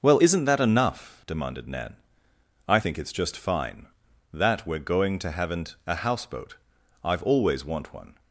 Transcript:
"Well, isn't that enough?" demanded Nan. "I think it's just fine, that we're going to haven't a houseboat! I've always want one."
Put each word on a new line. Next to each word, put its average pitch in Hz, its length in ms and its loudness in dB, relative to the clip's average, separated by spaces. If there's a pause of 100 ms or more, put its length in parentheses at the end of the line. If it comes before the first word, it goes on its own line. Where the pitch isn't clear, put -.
"Well, 143 200 6
isn't 165 240 4
that 143 160 2
enough?" 113 640 2
demanded 64 400 -6
Nan. 64 280 -8 (720)
"I 107 100 6
think 82 220 -2
it's 73 140 -8
just - 240 -4
fine, 71 500 -4 (460)
that 98 340 0
we're 80 120 -2
going 92 420 0
to 87 100 -6
haven't 85 460 -6 (100)
a 85 80 -4
houseboat! 82 640 -6 (460)
I've 87 200 -2
always 95 420 2
want 78 300 -8
one." 50 220 -16 (140)